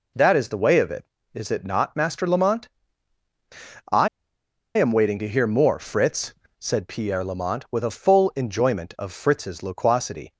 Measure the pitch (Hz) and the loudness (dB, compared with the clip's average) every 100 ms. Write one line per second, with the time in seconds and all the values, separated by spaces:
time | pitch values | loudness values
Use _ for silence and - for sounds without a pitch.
0 | _ - 156 165 - 104 113 165 87 - | _ 2 4 4 0 0 4 4 2 -4
1 | _ _ _ - 107 117 95 98 - - | _ _ _ -14 -6 -6 -2 -2 -2 -2
2 | 165 - 175 180 185 226 - _ _ _ | -4 -4 0 2 2 0 -6 _ _ _
3 | _ _ _ _ _ - - - - 107 | _ _ _ _ _ -20 -20 -20 -2 0
4 | 185 _ _ _ _ _ _ 226 139 113 | 0 _ _ _ _ _ _ 0 2 4
5 | 107 101 107 123 113 113 147 78 - 104 | 2 0 -2 0 0 2 2 0 -4 0
6 | 135 - - _ _ _ - 113 90 - | 0 0 -10 _ _ _ -4 -4 -4 -6
7 | 104 95 95 92 90 117 - 117 113 - | -4 -4 -4 -6 -4 -6 -4 -4 -4 -2
8 | - 196 190 - 123 98 127 101 85 - | 4 4 4 -2 -6 0 0 0 -8 -10
9 | 98 - - 147 98 82 95 90 117 123 | -12 -2 0 0 -4 -8 -10 0 2 2
10 | - 87 65 | -2 -10 -14